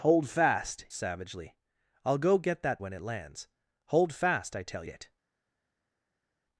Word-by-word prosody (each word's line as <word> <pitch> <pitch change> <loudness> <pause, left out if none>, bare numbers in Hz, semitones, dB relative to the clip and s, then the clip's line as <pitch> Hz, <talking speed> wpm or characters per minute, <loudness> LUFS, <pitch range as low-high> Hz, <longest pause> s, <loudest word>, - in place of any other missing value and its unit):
"Hold 160 -1 +6
fast," 115 - +2
savagely. 90 -1 -8 0.5
"I'll 135 +2 +2
go 180 +6 +6
get 175 -2 -2
that - - -1
when 95 -1 -9
it 95 - -11
lands. 105 -10 -9 0.4
Hold 160 0 +4
fast, 180 -2 0
I 100 - -5
tell 90 - -9
it!" - - -15
130 Hz, 135 wpm, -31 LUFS, -, 0.5 s, Hold